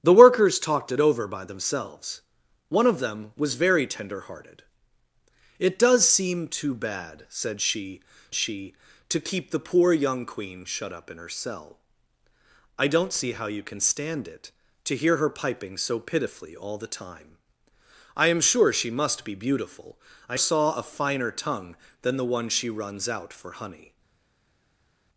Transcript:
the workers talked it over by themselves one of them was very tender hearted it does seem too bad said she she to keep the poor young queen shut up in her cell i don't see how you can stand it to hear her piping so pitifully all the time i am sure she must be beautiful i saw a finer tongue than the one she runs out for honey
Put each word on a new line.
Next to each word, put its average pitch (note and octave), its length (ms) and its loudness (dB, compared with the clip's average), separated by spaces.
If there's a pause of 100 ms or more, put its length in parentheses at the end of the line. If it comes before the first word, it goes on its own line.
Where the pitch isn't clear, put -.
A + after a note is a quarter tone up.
the E3 100 8
workers A3 440 10
talked D3 340 -2
it B2+ 80 -2
over C3 280 2
by F#2+ 180 -10
themselves F#2+ 760 -8 (480)
one A3 180 4
of G#3 100 4
them G#2+ 400 -8
was C#3+ 160 -2
very D#3+ 320 2
tender G2 360 -10
hearted - 420 -18 (960)
it F#3 180 0
does B3 320 6
seem F3+ 380 0
too D3 260 -4
bad F#2+ 560 -8
said G#2+ 320 -8
she F#2+ 400 -4 (340)
she G2 400 -6 (340)
to D#3+ 120 -2
keep - 300 -6
the D#3+ 80 -2
poor F3 340 4
young C3 320 0
queen F#2 400 -12
shut - 260 -8
up E2+ 200 -16
in E2 80 -14
her E2+ 100 -16
cell E2+ 480 -10 (1040)
i C3+ 80 2
don't E3 260 2
see B2 200 -4
how G#2+ 120 -8
you G#2 160 -6
can G2+ 200 -12
stand D3 460 -4
it - 240 -18 (340)
to C#3 120 -2
hear D#3+ 200 2
her D3 120 0
piping G#2 480 -6
so A#2 220 -4
pitifully A2 580 -6
all G#2 220 -10
the A2 80 -10
time E2 500 -16 (800)
i D#3 120 4
am E3+ 120 2
sure F#3+ 320 4
she - 160 -4
must C3 360 -4
be G#2 100 -8
beautiful A2 640 -6 (280)
i B2+ 120 -6
saw D#3 380 0
a A#2 80 -6
finer C#3 480 -4
tongue G#2 440 -8 (280)
than B2+ 140 0
the B2+ 120 -4
one A#2 200 -2
she A#2+ 200 -2
runs G2+ 380 -8
out G2+ 260 -8
for F2+ 200 -16
honey F#2+ 420 -16 (1200)